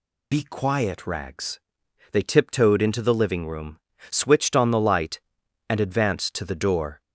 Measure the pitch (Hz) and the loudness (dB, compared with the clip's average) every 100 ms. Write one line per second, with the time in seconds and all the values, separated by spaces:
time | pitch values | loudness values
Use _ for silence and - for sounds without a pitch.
0 | _ _ _ 147 - - 135 139 107 87 | _ _ _ -4 -4 -4 -2 0 -2 -4
1 | - 80 67 - - - _ _ _ _ | -6 -6 -6 -10 -10 -10 _ _ _ _
2 | _ 107 - 151 - - 110 104 107 113 | _ -2 2 2 2 2 4 4 0 0
3 | 113 113 104 87 80 80 78 80 _ _ | 0 2 0 -2 -4 -8 -10 -14 _ _
4 | - - - 147 - 139 120 113 107 90 | -4 -4 4 2 4 2 2 2 2 0
5 | 80 - _ _ _ _ _ 107 98 113 | -2 -10 _ _ _ _ _ -2 0 0
6 | 107 90 - - 92 85 98 90 76 73 | 0 0 -6 -6 -8 -2 0 0 -2 -10
7 | _ | _